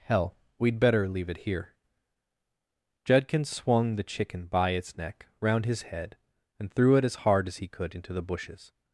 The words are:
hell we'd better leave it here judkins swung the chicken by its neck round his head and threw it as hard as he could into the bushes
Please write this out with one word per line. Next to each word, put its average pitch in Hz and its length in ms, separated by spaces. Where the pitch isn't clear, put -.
hell 90 320
we'd 117 220
better 110 280
leave 92 220
it 85 80
here 90 380
judkins 139 440
swung 117 460
the 101 80
chicken 90 420
by 92 260
its - 260
neck - 300
round 110 260
his 120 180
head 85 320
and 101 120
threw 127 240
it 131 100
as 123 100
hard 98 320
as 90 100
he 95 100
could 87 280
into 90 180
the 90 80
bushes - 500